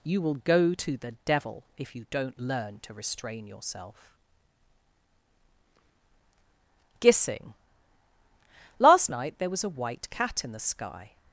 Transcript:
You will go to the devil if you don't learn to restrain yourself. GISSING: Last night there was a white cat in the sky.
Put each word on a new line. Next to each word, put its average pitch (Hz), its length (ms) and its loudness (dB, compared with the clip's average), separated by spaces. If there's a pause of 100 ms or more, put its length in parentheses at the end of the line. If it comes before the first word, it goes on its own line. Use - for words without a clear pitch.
You 180 180 -2
will 156 140 -2
go 170 380 4
to 151 260 -4
the 117 180 -12 (100)
devil 120 400 -2 (120)
if - 180 -12
you 117 160 -14
don't 131 280 -4
learn 120 440 -6
to - 100 -18
restrain 110 540 -8
yourself. 104 680 -14 (2750)
GISSING: - 540 4 (1200)
Last 330 300 8
night 135 300 -6
there 180 100 -2
was 190 160 -4
a 185 100 -6
white 123 340 -6
cat - 360 -4
in 117 80 -10
the 107 80 -12
sky. - 540 -8 (180)